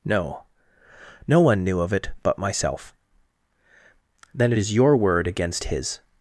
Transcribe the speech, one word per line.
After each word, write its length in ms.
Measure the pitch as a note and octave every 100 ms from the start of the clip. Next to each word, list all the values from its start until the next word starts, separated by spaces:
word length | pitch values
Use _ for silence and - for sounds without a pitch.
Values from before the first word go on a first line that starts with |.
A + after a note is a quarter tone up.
no; 420 | - G#2 D#2 - _ _ _ _ _ - - - -
no 120 | D#3+
one 240 | D#3+ G2+
knew 160 | F#2 F#2
of 140 | F2
it 160 | G2 - -
but 160 | - -
myself." 560 | G2 - - C2 - _ _ _ _ _ _ _ _ _ _ _ _ _ _
"Then 200 | C3 A#2+
it 60 | A#2
is 180 | G#2
your 200 | G#2+ C3+
word 320 | C3+ G2+ F2 F2
against 460 | F2+ F2 - -
his. 280 | C#2+ - - _ _